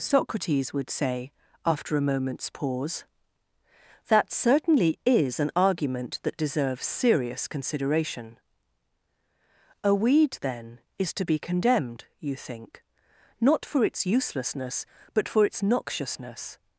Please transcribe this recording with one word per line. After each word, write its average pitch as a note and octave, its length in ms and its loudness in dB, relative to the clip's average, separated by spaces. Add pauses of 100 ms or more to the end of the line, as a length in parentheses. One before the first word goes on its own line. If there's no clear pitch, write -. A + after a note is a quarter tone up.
Socrates E3+ 720 0
would C#3 160 -2
say, B2+ 420 -4 (320)
after D#3+ 320 0
a D3 60 2
moment's C3+ 480 -2
pause: C3+ 560 -6 (1040)
"That - 240 4
certainly A#3+ 720 2
is E3 360 2
an D3 160 0
argument D#3 680 0
that - 160 -4
deserves C#3+ 480 -2
serious C#3 640 0
consideration. C3+ 920 -4 (1400)
A G3+ 100 4
weed, C4 460 4
then, A#2+ 400 -6 (180)
is F#3 160 -2
to F3 120 -2
be D#3 120 2
condemned, F3 680 0 (120)
you C#3+ 180 -4
think, - 460 -12 (600)
not C4+ 240 4
for C4 180 2
its - 220 0
uselessness, C#3 800 -2 (280)
but - 140 2
for G#3+ 160 4
its - 180 -2
noxiousness?" - 1000 -4 (180)